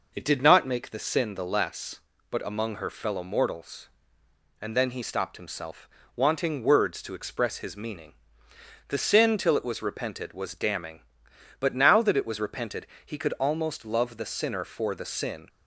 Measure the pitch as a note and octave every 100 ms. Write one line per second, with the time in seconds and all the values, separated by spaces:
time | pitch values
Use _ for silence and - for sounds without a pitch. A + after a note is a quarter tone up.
0 | _ - - C#3 C#3 F3 C3 B2 - G#2+
1 | - C#3+ A2+ F#2 F2+ G#2 E2+ - - -
2 | _ _ _ A#2+ G#2 G#2 A2+ G2 F#2+ -
3 | G#2+ G2 F2+ G#2+ A#2+ E2+ - - - _
4 | _ _ _ _ _ _ A2 A2+ C3 B2
5 | A#2 A2+ F#2+ - F2 - E2 - - -
6 | - - C#3 D#3 E3 C#3+ A#2 C#3+ G2 -
7 | - F2+ - - A#2+ - G2+ F#2+ A2+ F#2
8 | D#2 _ _ _ _ - - - - D3
9 | - G#3+ A3+ A3 F3 D3 B2 A2+ G#2+ -
10 | A2+ F#2+ F2 F#2 F#2+ - G#2+ G2 E2+ D#2+
11 | _ _ _ - - - C#3 B2+ C#3+ G3+
12 | G#3+ C#3+ A2+ G#2 G#2+ - A2+ F#2+ - -
13 | - D3 D#3 - C#3 D#3+ D#3+ - A2 A2+
14 | A#2+ A2 A2 - C#3+ G2 F2 - A2 F#2+
15 | F#2 - C3 E2 D#2+ _